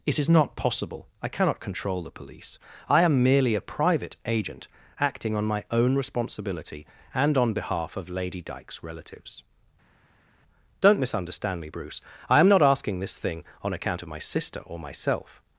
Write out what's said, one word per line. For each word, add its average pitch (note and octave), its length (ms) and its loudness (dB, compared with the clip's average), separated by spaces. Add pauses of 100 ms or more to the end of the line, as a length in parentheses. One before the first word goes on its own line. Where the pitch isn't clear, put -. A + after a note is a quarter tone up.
"It D3+ 140 0
is D3 120 0
not E3 260 6
possible. E2+ 520 -4 (140)
I A#2+ 60 -6
cannot E3+ 320 0
control F#2 420 -4
the D2+ 80 -8
police. - 480 -12 (300)
I D3+ 140 6
am D3 220 4
merely B2+ 300 4
a G2+ 80 0
private D3+ 640 -2
agent A2 440 -4 (300)
acting A#2 380 -2
on G#2+ 80 0
my G#2+ 260 -2
own A#2+ 260 2
responsibility G2+ 920 -6 (280)
and C#3+ 220 2
on A#2+ 180 2
behalf F2+ 440 -4
of F2 100 -8
Lady F#2 320 -4
Dyke's - 420 -12
relatives." - 640 -12 (1400)
"Don't G3+ 200 6
misunderstand F#2 600 -2
me, D#2 80 -8
Bruce. D#2 340 -10 (280)
I C3 100 6
am E3+ 80 8
not G3 160 6
asking A#2+ 380 2
this - 180 -2
thing E2 240 -4 (200)
on G#2 100 -2
account F2+ 300 -4
of E2 60 -12
my D#2 120 -8
sister - 480 -2
or E2+ 120 -10
myself." - 640 -2 (160)